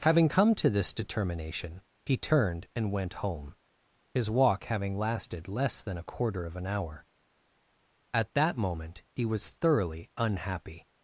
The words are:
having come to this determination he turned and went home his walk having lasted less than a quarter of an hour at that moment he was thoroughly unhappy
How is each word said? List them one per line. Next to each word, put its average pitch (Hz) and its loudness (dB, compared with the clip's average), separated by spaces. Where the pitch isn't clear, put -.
having 160 6
come 208 6
to 147 4
this 101 2
determination 85 -4
he 131 2
turned 98 2
and 110 0
went 95 -2
home 78 -4
his 110 0
walk 113 4
having 98 -2
lasted 107 -4
less 120 -2
than 92 -6
a 82 -8
quarter 98 -4
of 85 -8
an 90 -6
hour 87 -4
at 117 -2
that 156 2
moment 85 -2
he 120 -2
was 110 -2
thoroughly 101 0
unhappy 95 -4